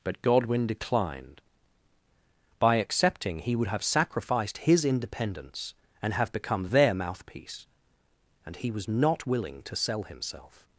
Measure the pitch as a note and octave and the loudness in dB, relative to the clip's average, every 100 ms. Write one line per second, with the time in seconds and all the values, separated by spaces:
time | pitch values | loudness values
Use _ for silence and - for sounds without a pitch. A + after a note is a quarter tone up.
0 | - F2 A#2+ B2 A#2 A#2+ A#2 G#2+ - A#2+ | -6 -2 4 4 4 0 0 -4 0 0
1 | F2 C2+ C2 - _ _ _ _ _ _ | 0 -6 -14 -20 _ _ _ _ _ _
2 | _ _ _ _ _ _ A2+ A#2 G2+ - | _ _ _ _ _ _ 4 4 0 2
3 | F3+ - G2 E2 A#2+ A#2 G#2 G2+ - D#3 | 2 2 -6 -4 -2 -2 0 -2 0 2
4 | E3+ - - B2 G#2 - - E3+ D3 B2+ | 2 -4 0 -2 -2 -2 4 4 4 0
5 | A#2 - A2 E2+ C2+ - - - _ _ | -2 -4 -4 -4 -12 -12 -14 -14 _ _
6 | G#2+ G#2+ A2+ A2 - G2+ F#2 B2+ C#3 F#2+ | -4 -2 -2 -2 -2 -2 2 4 4 4
7 | F2+ F#2 - - - - - _ _ _ | -4 -6 -12 -16 -14 -16 -18 _ _ _
8 | _ _ _ _ - E2+ B2 G#2+ G2 A2 | _ _ _ _ -16 -6 -4 -4 -2 2
9 | D3 E3 B2 B2 E2+ C#2 - G#2+ - G#2+ | 2 2 -2 -2 -2 -10 -10 -6 -4 -4
10 | G2 D2+ - C#2 - - _ | -6 -10 -10 -12 -18 -20 _